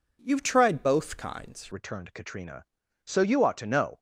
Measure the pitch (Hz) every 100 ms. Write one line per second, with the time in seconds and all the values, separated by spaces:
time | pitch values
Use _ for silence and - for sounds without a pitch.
0 | _ _ - 277 - 254 240 151 135 147
1 | - - - - - - - 98 - 104
2 | 87 - - 104 85 65 _ _ _ _
3 | - 190 190 277 175 - 107 139 98 -